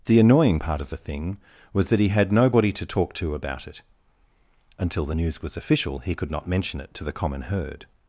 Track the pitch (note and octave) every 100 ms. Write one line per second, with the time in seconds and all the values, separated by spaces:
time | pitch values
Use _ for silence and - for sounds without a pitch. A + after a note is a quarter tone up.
0 | - A2+ A2 C#3 C#3+ D#2 E2 D2+ C#2+ -
1 | - D2 E2 G2+ _ _ _ G2 F#2+ A2
2 | G2+ G#2 G2 G#2+ B2+ A#2+ G#2+ F#2+ - G2+
3 | F2 - E2 D2 C2+ C2+ - - _ _
4 | _ _ _ _ _ _ _ - F2+ -
5 | D2 D#2+ E2+ - D#2 - - D3+ - C#2
6 | F2+ E2+ C#2+ D2+ - F#2 - D2+ C#2+ -
7 | D2+ - D#2+ C2+ D2 G2 D2 C#2 - _